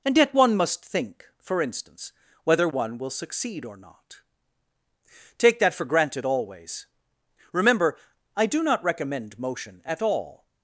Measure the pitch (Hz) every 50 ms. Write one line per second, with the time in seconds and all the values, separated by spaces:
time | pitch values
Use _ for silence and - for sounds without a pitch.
0 | _ 277 262 311 294 - - 269 262 240 220 196 175 - - - - - - 185
1 | 131 101 - _ - _ _ _ _ - 185 180 156 127 - - - 80 69 -
2 | - - _ _ _ _ _ _ _ 160 160 160 175 165 139 131 117 110 117 117
3 | 131 135 - - 170 - - - - 240 214 151 117 113 101 98 95 85 80 _
4 | _ _ - - _ _ _ _ _ _ _ _ _ _ _ _ _ _ _ _
5 | _ _ - - - - _ _ - 233 226 - 214 185 175 - 165 123 151 160
6 | 156 143 - 139 120 131 135 127 117 98 95 87 85 82 - - - _ _ _
7 | _ _ _ _ _ _ _ _ _ _ - 175 196 233 247 202 175 156 - -
8 | - _ _ _ _ _ _ 202 226 208 - 311 330 311 240 - - 175 165 -
9 | 151 139 143 131 110 104 98 104 127 131 127 - - 107 95 90 _ - 165 -
10 | 220 220 190 123 87 73 - _ _ _ _ _